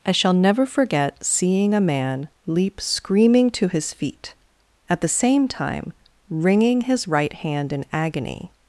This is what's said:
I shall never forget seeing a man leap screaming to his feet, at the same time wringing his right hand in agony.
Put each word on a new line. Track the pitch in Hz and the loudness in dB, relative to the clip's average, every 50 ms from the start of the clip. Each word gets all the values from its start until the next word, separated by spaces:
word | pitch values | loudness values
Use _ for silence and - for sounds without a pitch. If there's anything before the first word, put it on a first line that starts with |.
| _ | _
I | 196 | 0
shall | 180 - - 185 180 | 0 2 2 2 4
never | 180 185 190 214 254 262 | 4 4 4 4 2 0
forget | 262 - - 269 - - 143 143 139 - _ - | 0 2 0 0 2 2 0 0 0 -4 _ -6
seeing | - - - 185 185 185 190 202 202 208 | -4 -2 0 0 0 2 2 2 2 2
a | 208 | 2
man | 196 175 143 135 131 131 131 131 147 151 _ _ _ | 2 2 0 0 -2 -2 -4 -6 -8 -12 _ _ _
leap | - 160 175 190 196 _ - | -2 0 0 0 0 _ -8
screaming | - - - - - - 190 202 226 233 240 247 247 247 | -8 -6 -6 -8 -4 0 4 6 6 6 6 6 4 2
to | 240 - 202 | 0 0 -2
his | 180 - 156 - - | 0 0 -2 -4 -4
feet, | - - 156 139 - _ - - - _ _ _ _ _ _ _ _ _ _ | -8 -6 -6 -6 -6 _ -20 -20 -20 _ _ _ _ _ _ _ _ _ _
at | - 175 165 | -4 -2 -2
the | - 160 | 0 -4
same | - - - 240 269 285 277 | -2 0 2 2 2 2 2
time | 254 - - 139 139 - 71 - - - _ _ _ _ _ _ _ | 0 -2 -6 -6 -6 -6 -8 -10 -12 -16 _ _ _ _ _ _ _
wringing | 160 160 160 185 196 208 226 240 247 247 | -6 0 2 2 4 4 4 2 2 0
his | 233 254 262 240 - | 0 -2 -2 -4 -2
right | 180 156 147 147 - - | -2 -2 -2 -2 -2 -6
hand | - - 156 147 147 143 139 | -8 -6 -4 -4 -4 -4 -4
in | 147 139 - _ | -6 -6 -6 _
agony. | - 156 160 165 156 156 120 - - - - - _ _ _ | -6 -4 -4 -4 -4 -6 -8 -8 -10 -12 -14 -18 _ _ _